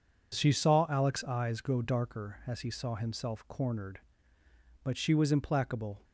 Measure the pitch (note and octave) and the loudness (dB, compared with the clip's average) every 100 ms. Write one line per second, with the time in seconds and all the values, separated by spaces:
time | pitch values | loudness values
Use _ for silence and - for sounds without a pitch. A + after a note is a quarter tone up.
0 | _ _ _ - D3+ C3+ D#3+ D3+ E3 C#3 | _ _ _ 2 2 4 6 4 4 2
1 | C#3 - - B2 A#2+ A2+ - B2 A#2 B2 | 0 0 -4 -2 -2 -2 0 0 2 0
2 | A#2+ A2+ G#2 - - A#2 A#2+ - B2 A2 | -2 -6 -10 -8 -8 -6 -6 -6 -6 -4
3 | A2+ - A#2+ A2 - - C3 A2+ F#2+ F#2+ | -4 -4 -6 -6 -10 -4 -2 -2 -6 -12
4 | _ _ _ _ _ - - - C3 B2 | _ _ _ _ _ -20 -20 -8 -6 -2
5 | - D#3 D3+ D3 - C#3+ C3 A#2 G#2+ G2+ | 2 4 6 2 2 0 0 -4 -6 -10
6 | _ | _